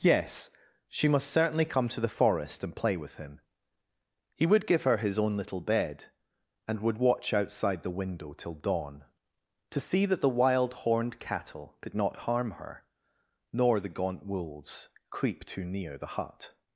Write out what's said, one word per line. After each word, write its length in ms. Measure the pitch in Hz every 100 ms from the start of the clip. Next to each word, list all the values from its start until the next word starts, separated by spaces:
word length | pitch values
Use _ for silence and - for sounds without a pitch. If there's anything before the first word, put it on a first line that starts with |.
Yes, 480 | 180 117 - - - _ _ _ _
she 180 | - 151
must 220 | 143 -
certainly 360 | 160 160 160
come 220 | 156 131 120
to 120 | -
the 80 | 113
forest 540 | - 120 87 73 -
and 120 | 92
play 220 | - 113 90
with 200 | 73 -
him. 220 | 73 73 _ _ _ _ _ _ _ _ _
He 120 | _ 165
would 180 | 208
give 180 | 214 170
her 140 | 131 110
his 220 | 107 101
own 180 | 107 104
little 240 | 95 95
bed, 440 | 82 110 82 73 - _ _ _ _ _ -
and 140 | 110
would 160 | 110 110
watch 380 | 123 - -
outside 480 | 107 101 - 104 92
the 120 | 90
window 380 | 90 95 87 78
till 220 | 76 85
dawn, 500 | 78 101 90 73 71 - _ _ _ _ _ _
to 100 | 147
see 280 | - 190 196
that 140 | 185
the 140 | 139
wild 380 | 120 127 127 127
horned 460 | - 117 113 120 -
cattle 580 | - 90 - 76 73 _
did 120 | -
not 320 | 104 101 -
harm 260 | - 120 123
her, 320 | 82 78 73 _ _ _ _ _ _ _
nor 260 | 117 123 107
the 100 | 92
gaunt 360 | 85 92 92
wolves 640 | 101 98 82 73 71 - - _ _
creep 340 | - 127 87
too 200 | - -
near 340 | 87 98 82 69
the 140 | -
hut. 400 | - 73 - - _ _